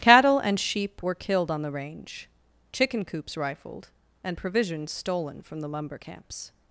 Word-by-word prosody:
Cattle 260 +4 +11
and 200 -6 +1
sheep 200 -2 -2
were 180 +1 0
killed 180 -2 0
on 155 -1 -2
the 145 -1 -5
range, 150 - -10 0.4
chicken 255 -6 +1
coops 160 -2 -8
rifled, 140 -1 -7 0.3
and 180 -2 -4
provisions 175 -6 -1
stolen 175 -6 -4
from 155 - -12
the 150 - -6
lumber 150 -2 -7
camps. - - -12
175 Hz, 160 wpm, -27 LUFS, 150-205 Hz, 0.4 s, Cattle